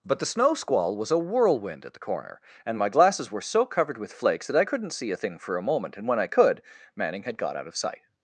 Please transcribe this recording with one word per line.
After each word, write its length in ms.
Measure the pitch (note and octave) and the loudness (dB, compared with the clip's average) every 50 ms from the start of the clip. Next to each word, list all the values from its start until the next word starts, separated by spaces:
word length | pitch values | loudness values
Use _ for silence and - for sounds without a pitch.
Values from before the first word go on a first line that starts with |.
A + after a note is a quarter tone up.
| _ | _
But 160 | G2 C#3 - | -2 -2 -2
the 60 | D3 | -2
snow 280 | - - G#3+ B3 D4 D#4+ | -4 0 2 2 2 2
squall 440 | - - - C3+ G2+ E2+ F2 G#2+ | 0 -2 0 2 2 2 2 0
was 140 | G2+ A2 A2 | -2 0 0
a 60 | D#3 | 0
whirlwind 680 | E3+ E3+ F3 G#3+ B3+ A#3+ G3 D3+ A#2 G2+ F#2+ D#2 C#2 - | 0 0 0 2 4 4 4 4 2 0 -8 -10 -10 -12
at 80 | B1 - | -16 -14
the 60 | - | -12
corner, 420 | - G#2+ F#2+ D2+ A1 G1+ G1+ - _ - - - - | -6 -4 -4 -4 -4 -10 -16 -16 _ -20 -20 -10 -6
and 120 | A2+ A2+ | -6 -2
my 120 | G#2+ G#2 G#2 | 0 0 2
glasses 420 | G2+ C#3+ F3 F#3+ G3 - C3+ - | 6 6 6 6 4 0 -8 -6
were 100 | G#2 G2+ | -6 -8
so 240 | - - - A3 B3+ | -8 0 0 0 0
covered 320 | - - F3+ D#3 D3 C3+ | 2 0 -2 0 0 -2
with 160 | G#2+ G#2 - - | -8 -8 -10 -8
flakes 340 | - B2 G#2 E2 E2 - | 0 2 2 2 2 -4
that 80 | - B2+ | 0 2
I 100 | D#3 G3+ | 2 2
couldn't 280 | - - B3 A3 F3 | 2 -2 -4 -4 -6
see 200 | - - C3 G#2+ | -8 -6 -4 -4
a 60 | F2+ | -4
thing 240 | - - G2 F2 E2 | -4 -4 -6 -6 -8
for 180 | - - F#2 | -6 -4 -4
a 60 | F2+ | -2
moment, 340 | F#2 B2 D#3 C3+ F#2 D2 - | 0 0 -2 -2 -2 -6 -10
and 100 | G2+ G#2+ | -6 -2
when 120 | A#2+ B2 A2 | -2 0 0
I 80 | F#2+ | 0
could, 360 | - - B3 A3+ B2+ E2+ - _ - - - - _ _ | 2 6 6 6 6 4 0 _ -20 -20 -20 -20 _ _
Manning 280 | G#2 G2 D#2+ E2+ G2+ | -4 -4 -4 -4 -6
had 160 | - B2 A#2 - | -8 -8 -6 -4
got 180 | G2+ D2+ C#2+ | -4 -4 -4
out 120 | C#2+ C2+ | -6 -10
of 100 | E2 - | -8 -8
sight. 240 | - - F#2+ - - _ _ _ _ | -6 -6 -6 -6 -8 _ _ _ _